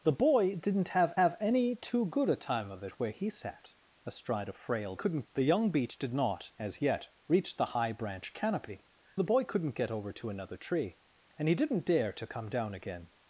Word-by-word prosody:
The 155 - +6
boy 225 - +5
didn't 190 +1 0
have 170 -2 +5
have 175 -2 +6
any 245 +3 +3
too 240 0 0
good 280 +9 +2
a - - +4
time 110 -4 -2
of 95 0 -11
it 95 - -10
where 120 -3 0
he 195 - -4
sat, 210 -1 -7 0.3
astride - - -3
a - - -6
frail 105 -5 -4
couldn't. 155 - -2
The 135 - +1
young 185 +9 +4
beech 130 -6 0
did 130 -3 -4
not, 135 -3 -1
as - - -6
yet, - - +1 0.2
reach - - +3
the - - 0
high 115 -2 +1
branch 100 -4 -7
canopy, 110 - -3 0.3
the 195 - +3
boy 250 +8 +4
couldn't 160 - -2
get - - -1
over 105 -2 -5
to 115 - -7
another 95 -2 -8
tree, - - -2 0.4
and 155 +1 +1
he 170 - +6
didn't 275 - +1
dare 175 -3 +3
to 115 - -8
come 115 -2 -7
down 110 -2 -2
again. 90 -2 -9
150 Hz, 210 wpm, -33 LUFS, -, 0.4 s, The